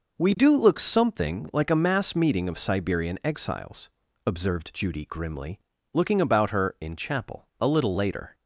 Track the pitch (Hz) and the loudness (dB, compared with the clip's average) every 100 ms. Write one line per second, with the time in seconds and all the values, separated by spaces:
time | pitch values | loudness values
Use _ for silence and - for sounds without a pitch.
0 | _ - 180 196 285 285 226 - - 226 | _ 0 0 6 6 8 6 4 0 2
1 | 233 - - 90 156 147 147 160 175 190 | 2 0 -4 -2 -4 -2 2 2 2 0
2 | 196 170 160 95 90 82 - 98 87 85 | 0 0 2 2 -2 -4 -2 -2 0 -2
3 | 82 90 - 151 - 50 50 - - _ | -2 -4 -6 -4 -6 -6 -8 -16 -18 _
4 | _ _ - 85 95 87 80 - 95 76 | _ _ -6 -2 -2 -2 -6 -6 -4 -4
5 | 73 80 82 76 71 101 _ _ _ 160 | -8 -6 -6 -6 -8 -12 _ _ _ -2
6 | 175 202 147 107 107 104 95 - 80 82 | 0 0 4 2 2 0 -2 -4 -10 -10
7 | - 139 - - _ _ 123 156 123 90 | -6 -6 -6 -16 _ _ 2 2 2 0
8 | 101 - - _ | -2 -4 -12 _